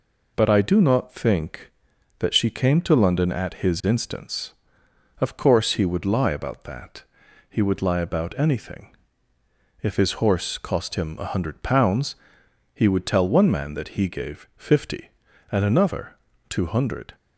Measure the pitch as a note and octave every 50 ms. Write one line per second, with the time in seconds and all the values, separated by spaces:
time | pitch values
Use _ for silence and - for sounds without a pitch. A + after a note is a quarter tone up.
0 | _ _ _ _ _ _ _ - A2 A2 G#2+ G#2 G2+ - F#3+ A3 F#3 C#3 B2+ B2+
1 | - - _ - - A#2 G2+ E2 D#2 E2 - - - - _ _ _ _ _ _
2 | _ _ _ _ - - - - - A2+ - - - B2+ C#3+ E3+ F3 - D#3+ B2+
3 | G#2 F2+ F2+ F2 F2+ F2+ C2+ D2 F#2 F2 - - - F#2+ E2+ D#2+ - F#2+ A#2 A#2
4 | - - - - - - - - - - _ _ _ _ _ _ _ _ _ _
5 | _ _ _ - C3 - - - - D3 B2 A2+ A2 - - - G2+ F2 F2 F2
6 | F2 G2 G#2 B2 C3+ G2+ D2 D2 D2+ C2+ A#1+ - _ - C#2 B1 - - _ -
7 | _ _ _ _ _ _ _ _ _ _ - A2 G2+ G2 G2 - G2 F#2 F2 F2
8 | E2+ E2 F2+ E2 E2 E2+ - - D3 D#3+ C3+ A2 - - - - - - _ _
9 | _ _ _ _ _ _ _ _ _ _ _ _ _ _ _ _ - G#2 - -
10 | G2 F2+ - - A#2 G#2+ F#2 E2+ - - - - - - F#2+ E2+ - - - G#2
11 | E2 D#2+ D#2 - F2 - - G2 E2+ D#2 D2 _ - - B2+ C3+ B2 F#2+ F#2+ B2
12 | C#3+ - - _ _ _ _ _ _ _ _ _ _ _ _ - A#2 G2+ F#2+ F#2+
13 | - - - F#2+ F#2 F2+ A2+ F3 G#3 F3 G#2 D2 C#2+ D2 D2 D#2+ D2+ - - G#2+
14 | G2 F2 - C#2 B1+ C#2+ - - - _ _ _ - - D#3 D3 - - - -
15 | - _ _ _ _ _ _ _ _ _ - G2 G2+ G#2 A2 E3 G3+ - - -
16 | - - _ _ _ _ _ _ _ _ - - F2+ D#2+ - A#2+ C#3 A#2+ D2 C2+
17 | A1 - - _ _ _ _